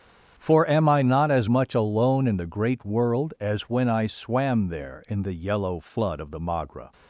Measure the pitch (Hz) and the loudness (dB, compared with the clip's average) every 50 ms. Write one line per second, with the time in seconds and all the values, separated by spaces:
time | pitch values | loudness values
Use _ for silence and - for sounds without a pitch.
0 | _ - - _ _ _ _ _ - - 160 156 - - 147 156 160 151 147 143 | _ -20 -20 _ _ _ _ _ 2 4 4 4 4 4 2 4 4 4 4 4
1 | 135 123 131 135 151 151 139 131 110 104 120 131 131 - - 123 110 107 104 110 | 4 4 4 2 2 2 2 2 2 2 2 2 0 0 0 0 0 0 2 2
2 | 120 131 135 135 135 120 104 90 85 85 - 104 107 120 131 - - 101 104 117 | 2 2 2 2 2 0 0 -2 -4 -6 -4 -2 -2 -2 -2 -4 -6 -4 -2 0
3 | 123 120 117 127 151 160 - _ 104 104 104 101 - - 117 123 127 120 113 113 | 0 0 0 -2 -2 -4 -6 _ -4 -2 -2 -2 -4 -2 -2 0 2 2 0 0
4 | 110 107 - - - - 113 127 139 135 123 113 101 90 82 76 69 67 65 - | -2 -2 -6 -10 -8 -2 -2 0 0 2 0 0 0 0 -4 -8 -10 -12 -14 -16
5 | - - 110 101 92 98 92 82 85 98 104 104 98 92 90 82 - - - - | -10 -6 -4 -4 -4 -4 -6 -6 -4 -2 -2 -2 -2 -2 -4 -6 -10 -8 -4 -2
6 | 110 95 80 71 78 73 78 80 82 85 85 82 76 69 - 65 62 60 _ _ | -2 -2 -2 -6 -8 -10 -8 -8 -4 -4 -4 -4 -6 -8 -12 -16 -18 -18 _ _
7 | - | -20